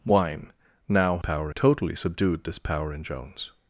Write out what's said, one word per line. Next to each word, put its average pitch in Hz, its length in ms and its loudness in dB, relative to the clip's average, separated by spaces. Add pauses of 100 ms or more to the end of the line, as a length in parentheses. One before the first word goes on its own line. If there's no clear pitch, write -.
Wine 92 460 2 (360)
now 92 320 4
power 78 360 -2
totally 135 400 2
subdued 85 500 0
this 85 160 -6
power 76 340 -2
in 76 100 -10
Jones. - 480 -10 (200)